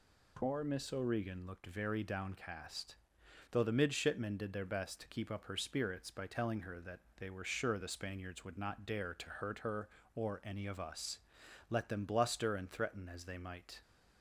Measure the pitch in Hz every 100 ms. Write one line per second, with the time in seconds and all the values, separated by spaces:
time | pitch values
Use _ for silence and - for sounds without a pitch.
0 | _ - - - 127 143 147 139 - 135
1 | 123 113 95 92 90 95 - 95 107 107
2 | 104 98 95 92 - 80 78 - - -
3 | _ _ - - - 120 110 117 147 139
4 | 151 - 107 101 101 101 92 98 92 -
5 | - - 110 107 - 98 - 139 110 90
6 | - - 95 - 117 110 92 87 87 90
7 | - - 95 92 92 - 127 104 92 -
8 | 98 95 92 90 98 90 101 - 101 107
9 | 90 85 - - 101 107 113 104 104 -
10 | - - 110 101 107 98 101 98 80 -
11 | - - - - - - - 117 - 104
12 | 101 110 117 - 113 98 92 - 110 101
13 | 92 87 87 90 90 87 - - - -
14 | - -